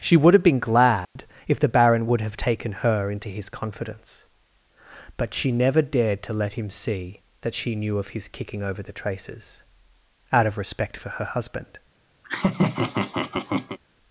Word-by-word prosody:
She 170 - +7
would 165 +3 +8
have 200 -3 +8
been 160 -8 +6
glad 115 -5 +3 0.2
if - - +1
the - - +3
Baron 115 -1 +5
would 120 -1 +2
have 110 +1 -6
taken 115 -2 -1
her 100 -1 0
into 105 +2 -7
his 105 0 -7
confidence; 110 0 -9 0.9
but - - -3
she 135 - +1
never 130 +6 +4
dared 115 -8 0
to 110 - -5
let 105 -1 -2
him 105 -3 -6
see 95 -2 -2 0.2
that - - -4
she 120 - -1
knew 105 -1 -2
of 100 +1 -6
his 105 -1 -5
kicking 105 -1 -8
over 100 0 -5
the - - -13
traces, 95 -2 -6 0.7
out 115 -2 +6
of 105 0 -3
respect 100 -2 -2
for - - -11
her - - -6
husband. - - -6
110 Hz, 160 wpm, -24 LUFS, 100-120 Hz, 0.9 s, would